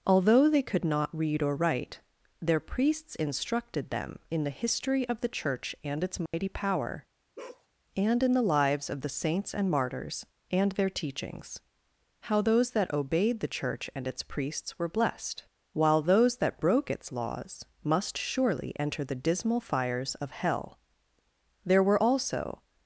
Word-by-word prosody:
Although 215 Hz, +10 st, +7 dB
they 295 Hz, -3 st, +4 dB
could 185 Hz, -7 st, -1 dB
not 150 Hz, 0 st, 0 dB
read 155 Hz, -1 st, 0 dB
or 145 Hz, 0 st, +1 dB
write, 165 Hz, -4 st, -1 dB, 0.4 s
their 165 Hz, -1 st, +3 dB
priests 305 Hz, -, -1 dB
instructed 230 Hz, -, -3 dB
them -, -, -5 dB
in 165 Hz, -2 st, 0 dB
the 145 Hz, -1 st, -4 dB
history 255 Hz, +2 st, 0 dB
of 240 Hz, -1 st, -3 dB
the 240 Hz, -, -1 dB
Church 135 Hz, -, -3 dB
and 145 Hz, +3 st, -3 dB
its 185 Hz, +1 st, -3 dB
mighty 170 Hz, +3 st, -3 dB
power, 195 Hz, -1 st, -3 dB, 0.9 s
and 225 Hz, +5 st, +2 dB
in 255 Hz, -1 st, +4 dB
the 255 Hz, -, +4 dB
lives 145 Hz, -, +2 dB
of 140 Hz, -, -5 dB
the 145 Hz, -, -4 dB
Saints 165 Hz, +8 st, -1 dB
and 200 Hz, -3 st, +1 dB
Martyrs 130 Hz, -4 st, -2 dB, 0.3 s
and 195 Hz, +2 st, +2 dB
their 195 Hz, -1 st, +1 dB
teachings 150 Hz, -7 st, -6 dB, 0.7 s
how 210 Hz, -2 st, +3 dB
those 230 Hz, +3 st, +4 dB
that 205 Hz, -9 st, 0 dB
obeyed 165 Hz, -, +1 dB
the -, -, -2 dB
Church 125 Hz, -, -4 dB
and 130 Hz, -1 st, -7 dB
its 130 Hz, -, -4 dB
priests 145 Hz, +4 st, -5 dB
were 170 Hz, -, 0 dB
blessed, 225 Hz, +8 st, -1 dB, 0.3 s
while 155 Hz, 0 st, +4 dB
those 225 Hz, +9 st, +5 dB
that -, -, -1 dB
broke 270 Hz, +3 st, +3 dB
its -, -, -5 dB
laws -, -, -6 dB, 0.2 s
must -, -, 0 dB
surely 245 Hz, -, 0 dB
enter 145 Hz, 0 st, -2 dB
the 135 Hz, 0 st, -5 dB
dismal 180 Hz, -, +1 dB
fires 130 Hz, -, -2 dB
of 145 Hz, -3 st, -8 dB
Hell. -, -, -3 dB, 0.9 s
There 190 Hz, +1 st, +6 dB
were 200 Hz, +1 st, +5 dB
also 245 Hz, +5 st, +1 dB
180 Hz, 160 wpm, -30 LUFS, 145-230 Hz, 0.9 s, Although